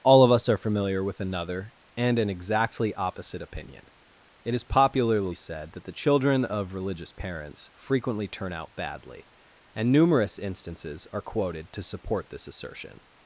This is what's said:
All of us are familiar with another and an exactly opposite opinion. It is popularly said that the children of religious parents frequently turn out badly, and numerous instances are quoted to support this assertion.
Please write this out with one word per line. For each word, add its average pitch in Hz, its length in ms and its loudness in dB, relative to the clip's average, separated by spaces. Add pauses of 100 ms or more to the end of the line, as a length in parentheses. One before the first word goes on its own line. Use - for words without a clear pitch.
All 131 200 12
of 123 80 8
us 120 180 4
are 107 80 4
familiar 98 460 -2
with 98 180 -4
another 92 520 -6 (220)
and 120 220 2
an 110 120 2
exactly 107 680 0
opposite 92 460 -6
opinion. 71 420 -14 (600)
It 120 120 -4
is 120 80 -4
popularly 113 720 2
said 78 380 -10
that 90 100 -14
the - 80 -12
children 139 520 2
of 101 300 -2
religious 92 380 -6
parents 80 600 -10
frequently 117 560 -2
turn 95 240 -8
out 80 240 -10
badly, 73 520 -10 (480)
and 113 160 0
numerous 143 480 4
instances 85 760 -10
are 101 80 -4
quoted 85 520 -6
to 98 100 -8
support - 480 -6
this - 160 -12
assertion. - 540 -12 (240)